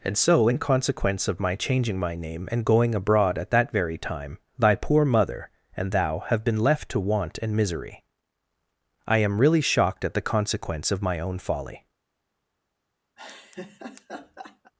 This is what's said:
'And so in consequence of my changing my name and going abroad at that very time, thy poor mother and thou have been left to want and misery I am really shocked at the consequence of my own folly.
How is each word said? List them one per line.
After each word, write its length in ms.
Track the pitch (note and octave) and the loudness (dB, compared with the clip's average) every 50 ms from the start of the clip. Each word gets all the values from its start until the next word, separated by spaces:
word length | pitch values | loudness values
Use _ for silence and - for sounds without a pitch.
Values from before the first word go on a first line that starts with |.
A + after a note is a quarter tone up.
| - | -4
'And 140 | G2 G2+ | -2 -2
so 300 | - - - F3 C3+ A2 | 0 2 4 4 6 4
in 100 | A#2 B2+ | 4 2
consequence 680 | D#3 - - C3+ C3 - - C3 - - G2 G2 F#2+ - | 0 0 0 0 0 0 -2 -2 0 0 0 0 0 -2
of 120 | - F2+ - | -4 -2 -2
my 160 | G2 F#2 F#2 | -2 -4 -2
changing 420 | - - - B2+ C3 A#2+ A#2 F#2+ | -4 -2 -2 0 0 0 0 -2
my 180 | F#2 F#2 E2+ E2+ | -2 -2 -4 -4
name 340 | E2+ E2 D#2+ E2 E2+ F2+ - | -6 -8 -8 -8 -8 -6 -4
and 140 | A2+ A#2+ A2 | -4 -2 2
going 300 | - A2 A#2 A#2+ A#2+ A2+ | 4 4 4 4 2 0
abroad 420 | G2+ F#2 G2+ G#2+ G#2+ G2+ F#2 F2 | 0 2 2 4 4 4 2 0
at 140 | D#2+ F2+ - | -2 -2 0
that 200 | - A#2 A#2 A#2 | 0 0 0 2
very 260 | - G#2 F2 E2 E2 | -2 -2 -2 -2 -4
time, 420 | D#2+ - - E2+ C#2+ C#2+ C#2 D2+ - _ _ _ | -6 -6 -8 -8 -8 -8 -10 -12 -14 _ _ _
thy 180 | - A2+ G#2+ G#2 | 2 4 4 4
poor 300 | - - - D3 D3+ D3+ | 2 2 2 4 4 4
mother 440 | C#3+ A#2+ A2 G2 - A#1+ A1 - - _ _ _ _ - | 4 4 4 2 2 -2 -10 -12 -14 _ _ _ _ -6
and 160 | - F#2+ F#2+ | -6 -4 0
thou 280 | F#2+ F#2+ F2+ D#2+ D#2 E2 - | 0 0 0 0 -2 -4 -2
have 160 | - A#2 A2 A2 | -2 -2 0 0
been 160 | A#2+ A2 A2 | -2 0 2
left 300 | G#2+ C3+ D3+ - - - | 2 0 0 0 -4 -4
to 100 | - A2+ | -4 -2
want 380 | F#2 G2 G#2+ G#2 F2 D#2 - - | 0 0 0 0 -2 -4 -6 -8
and 140 | A2+ A2 G#2 | -6 -2 0
misery 460 | A2 G#2+ F#2 F2 D2 A#1+ G#1+ - - _ _ _ _ _ _ _ _ _ _ _ _ _ _ _ _ _ _ _ _ _ | 0 0 0 -2 -6 -8 -10 -14 -18 _ _ _ _ _ _ _ _ _ _ _ _ _ _ _ _ _ _ _ _ _
I 100 | - A2+ | 0 2
am 220 | A2 G#2+ G2+ G2+ G#2 | 2 2 2 2 4
really 200 | B2 D#3 E3 D#3+ | 4 4 4 4
shocked 440 | C#3+ - - - G2 F#2 - _ - | 2 2 2 2 2 2 0 _ -6
at 80 | E2+ - | -2 -2
the 80 | G#2 | -4
consequence 680 | - - - G#2+ G#2+ - - G#2 - - E2 D2+ - - | -4 0 -2 0 0 0 -4 -4 -4 -6 -6 -4 -2 -4
of 100 | G2+ F#2+ | -2 -2
my 180 | G#2 F#2 F2+ E2 | -2 -2 -2 -2
own 200 | E2 F#2 F#2 F2+ | -4 -4 -6 -6
folly. 460 | - - E2 C#2+ C#2 - - - _ _ _ _ _ _ _ _ _ _ _ _ _ _ _ _ _ _ _ _ _ _ _ _ _ _ _ - - - - - - - - F#3 F3+ - - _ - A#3+ - - _ _ - - - _ _ - - - _ _ _ - _ | -4 -4 -4 -4 -4 -10 -12 -16 _ _ _ _ _ _ _ _ _ _ _ _ _ _ _ _ _ _ _ _ _ _ _ _ _ _ _ -20 -20 -20 -20 -20 -20 -18 -16 -14 -14 -14 -16 _ -16 -16 -16 -18 _ _ -18 -18 -18 _ _ -20 -20 -20 _ _ _ -20 _